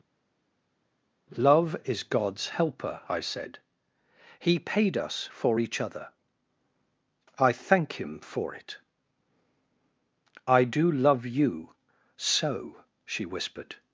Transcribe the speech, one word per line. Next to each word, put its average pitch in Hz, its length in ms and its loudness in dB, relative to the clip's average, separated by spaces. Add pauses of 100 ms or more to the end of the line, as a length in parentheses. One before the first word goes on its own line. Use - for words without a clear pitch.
(1400)
'Love 151 480 4
is 120 200 -6
God's 101 460 -2
helper,' - 580 -4
I 85 120 -2
said. - 380 -10 (800)
'He 175 200 2
paid 202 380 0
us - 360 -6
for 117 280 2
each 113 220 -2
other. 98 300 -8 (1300)
'I 127 140 6
thank 175 480 2
Him 78 200 -8
for 85 340 -6
it - 240 -16 (1700)
I 127 180 6
do 151 280 2
love 131 320 4
you 120 460 0 (480)
so,' - 680 -4 (220)
she - 180 -6
whispered. - 520 -10 (160)